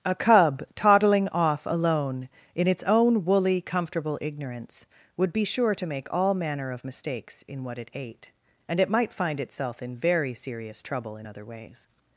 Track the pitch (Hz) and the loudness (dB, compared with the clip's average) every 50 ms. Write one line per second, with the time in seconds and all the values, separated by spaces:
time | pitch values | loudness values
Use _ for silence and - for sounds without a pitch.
0 | _ 185 185 - - 220 226 202 170 151 139 131 - _ _ - - 214 202 202 | _ -2 -4 0 6 8 8 8 8 6 2 -4 -10 _ _ 2 6 6 6 8
1 | 208 208 202 202 196 190 - 170 170 156 147 143 - - - 170 165 170 160 151 | 6 6 4 4 2 0 0 2 2 2 2 0 -2 -4 -2 0 2 2 2 2
2 | 143 135 131 127 127 - _ - - _ _ 160 175 185 185 - - - 214 226 | 0 -2 -4 -6 -8 -10 _ -20 -20 _ _ 0 2 2 2 0 2 2 4 4
3 | 233 240 233 214 165 170 196 196 185 190 185 180 175 - - 180 175 160 - 170 | 6 4 4 2 2 2 2 4 4 2 0 0 -2 -2 -2 -2 -2 -2 -4 -4
4 | 147 151 147 - - 151 147 147 143 127 123 120 117 - - - - _ _ - | -2 -2 -4 -4 -4 -6 -6 -6 -8 -8 -8 -8 -10 -12 -16 -20 -20 _ _ -20
5 | - _ _ - 185 175 - 220 208 - - - 247 220 202 - 180 165 143 135 | -20 _ _ -2 -2 0 0 -2 -2 0 0 0 0 0 0 -2 -4 -6 -6 -6
6 | 139 - - 180 190 196 196 185 170 156 143 139 135 131 127 123 - 139 120 - | -6 -4 -2 0 2 2 2 0 -2 -4 -4 -4 -4 -6 -6 -8 -8 -8 -10 -6
7 | - 156 131 113 - - - - - - 139 135 127 123 120 120 117 - - 139 | -6 -4 -6 -6 -8 -12 -16 -16 -12 -12 -10 -8 -8 -8 -8 -8 -10 -10 -10 -10
8 | 135 117 - _ - - _ _ _ _ _ _ _ - 165 175 190 - 202 233 | -10 -10 -12 _ -20 -20 _ _ _ _ _ _ _ -4 2 2 2 2 4 0
9 | 240 - - - 185 165 151 139 131 - - - 139 123 117 - 127 123 123 120 | 0 0 -2 -2 -2 -2 0 -2 -6 -8 -6 -6 -6 -6 -6 -8 -10 -10 -8 -2
10 | 143 170 175 170 147 131 120 - - 135 120 113 113 110 107 - - - 143 127 | 0 2 2 2 0 -2 -6 -8 -8 -8 -8 -8 -10 -10 -10 -10 -8 -6 -6 -6
11 | 113 110 107 107 110 110 104 104 104 113 117 113 110 - 110 - - _ _ _ | -6 -8 -12 -12 -12 -14 -14 -14 -14 -14 -14 -14 -16 -18 -20 -20 -20 _ _ _
12 | _ _ _ | _ _ _